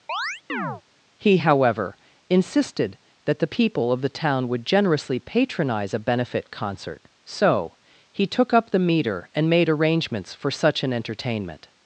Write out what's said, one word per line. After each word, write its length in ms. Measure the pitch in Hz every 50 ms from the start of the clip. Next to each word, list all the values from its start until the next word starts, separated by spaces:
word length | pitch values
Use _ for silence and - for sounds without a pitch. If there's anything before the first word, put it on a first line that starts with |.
| _ - 330 415 - - 855 784 _ _ - 831 - - 784 659 _ _ _ _ _ _ _
He, 200 | _ - 214 190
however, 600 | 170 139 170 147 135 131 120 110 113 98 90 - _ _ _ _ _ _ _
insisted 680 | 180 185 180 - - 285 269 - - - 127 98 98 _ _ _ _ _ _
that 160 | - 151 -
the 80 | 170
people 460 | 156 - - 233 214 - 156 117 120
of 100 | 127 127
the 80 | 135 135
town 380 | _ - 165 151 139 131 127
would 180 | 120 123 120 113
generously 540 | - 185 196 208 185 156 139 - - 135 120
patronize 760 | _ - - 226 262 254 - - 156 135 117 107 101 98 -
a 60 | 110
benefit 520 | 104 127 120 123 123 - - 113 - _
concert; 500 | - - 117 101 98 - - - 78 - _ - _ _ _
so 520 | - - - 214 180 135 104 85 - _ _ _ _ _ _ _ _
he 140 | _ - 196
took 280 | 180 - - 254 - -
up 180 | 233 226 -
the 100 | - 185
meter 500 | 180 170 165 160 147 117 98 87 - - _
and 140 | 151 156
made 220 | 160 165 175 170 160
arrangements 640 | 156 147 160 156 165 165 - - 120 104 90 - -
for 160 | - - 139
such 340 | - - - 156 - - -
an 80 | 135
entertainment. 760 | 123 117 110 - 113 - - 127 113 107 98 87 78 - - _ _ _ _